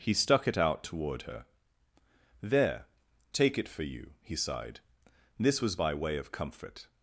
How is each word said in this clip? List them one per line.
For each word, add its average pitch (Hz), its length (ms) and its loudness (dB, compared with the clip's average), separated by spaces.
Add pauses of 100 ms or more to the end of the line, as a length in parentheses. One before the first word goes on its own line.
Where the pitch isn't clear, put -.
He 104 120 2
stuck - 320 4
it 113 100 0
out 80 260 4
toward 73 400 -4
her. 58 220 -10 (960)
"There, 107 460 2 (460)
take 139 260 4
it 101 100 -4
for - 140 -6
you," 64 300 -8 (100)
he - 120 -6
sighed. 58 440 -6 (600)
This 135 220 2
was 104 140 -2
by 82 200 0
way 76 240 -2
of 69 140 -8
comfort. - 560 -10 (160)